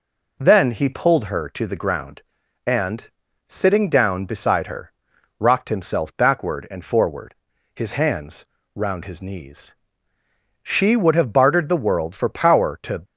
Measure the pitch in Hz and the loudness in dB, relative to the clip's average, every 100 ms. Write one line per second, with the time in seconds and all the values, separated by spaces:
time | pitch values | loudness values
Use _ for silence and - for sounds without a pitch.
0 | _ _ _ _ 135 208 131 107 139 - | _ _ _ _ 4 6 4 0 -2 0
1 | 170 160 98 90 73 - 104 95 101 85 | 2 2 0 -6 -6 -6 -6 -4 -2 -4
2 | 69 76 _ _ _ _ - 120 92 113 | -6 -18 _ _ _ _ -2 -2 -2 -6
3 | - _ _ _ _ - 190 208 202 139 | -12 _ _ _ _ 0 2 2 2 2
4 | 107 92 95 107 120 90 - - - _ | 2 -2 -6 -4 0 0 -2 -10 -14 _
5 | _ _ _ _ 110 123 - 104 - 95 | _ _ _ _ 2 2 -2 -6 -2 -4
6 | 80 - 127 131 87 73 - 92 - 117 | -4 0 0 2 -4 -6 -8 -14 -2 0
7 | 92 71 - _ _ _ _ - 113 - | 0 -4 -16 _ _ _ _ -8 -6 -2
8 | 156 90 71 - - _ _ - 101 92 | -2 -2 -10 -16 -20 _ _ -8 -6 -6
9 | 85 87 95 95 69 71 - _ _ _ | -10 -12 -10 -12 -14 -20 -20 _ _ _
10 | _ _ _ _ _ _ - - 196 240 | _ _ _ _ _ _ -6 0 2 4
11 | 170 156 131 117 135 170 151 170 104 90 | 4 2 2 4 4 4 0 -2 0 0
12 | 80 90 117 - 170 143 87 76 - 95 | -2 -4 -4 2 4 4 2 -4 -8 -8
13 | 92 | -8